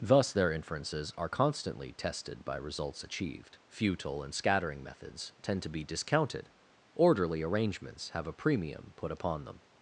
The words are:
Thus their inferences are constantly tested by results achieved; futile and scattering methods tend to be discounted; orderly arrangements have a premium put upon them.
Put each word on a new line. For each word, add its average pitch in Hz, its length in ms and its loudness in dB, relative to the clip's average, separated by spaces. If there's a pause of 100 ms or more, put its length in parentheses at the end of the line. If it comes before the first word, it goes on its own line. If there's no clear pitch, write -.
Thus 127 300 8
their 90 180 4
inferences 76 640 -4
are 82 140 -2
constantly 73 640 0
tested - 500 -6
by 67 140 -4
results 71 480 -6
achieved; - 540 -8 (100)
futile 80 540 0
and 71 120 -8
scattering 87 480 2
methods - 600 -12
tend 98 220 0
to 82 60 -4
be 78 120 -4
discounted; - 680 0 (440)
orderly 92 480 6
arrangements 92 680 -2
have 80 180 -4
a 80 40 -4
premium 87 640 0
put 82 140 -4
upon 78 340 -2
them. 90 180 -14 (200)